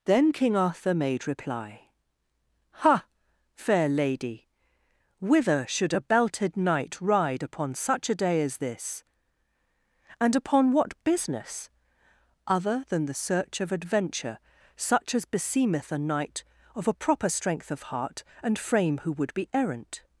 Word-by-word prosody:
Then 265 +11 +6
King 255 -6 +2
Arthur 185 -1 +1
made 135 -5 -1
reply:" 115 -7 -7 0.9
Ha! - - +6 0.5
fair 185 -8 +2
lady! 130 -5 -2 0.7
whither 190 - +3
should 185 - 0
a - - +2
belted 225 -4 +2
knight 170 -8 0
ride 180 -9 +2
upon 145 -5 -5
such 260 - 0
a 225 - +2
day 175 -5 +1
as 140 -3 -2
this, 125 -6 -6 1.2
and 235 +2 +4
upon 270 -1 +4
what 300 +3 +2
business, 340 +3 -2 0.8
other 205 +7 +1
than 170 -6 0
the 140 -1 -5
search 185 +1 -1
of 190 - -3
adventure 185 +1 -2 0.4
such - - +1
as 240 - 0
beseemeth 205 - 0
a 155 - -2
knight 150 0 -3 0.3
of 205 -2 -7
a 220 - +3
proper 310 -2 +1
strength - - -2
of - - -8
heart - - -5 0.2
and 225 -3 0
frame 185 - +1
who 165 - -2
would 145 -2 -3
be 190 - -3
errant? 245 - -3
185 Hz, 140 wpm, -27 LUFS, 145-230 Hz, 1.2 s, Then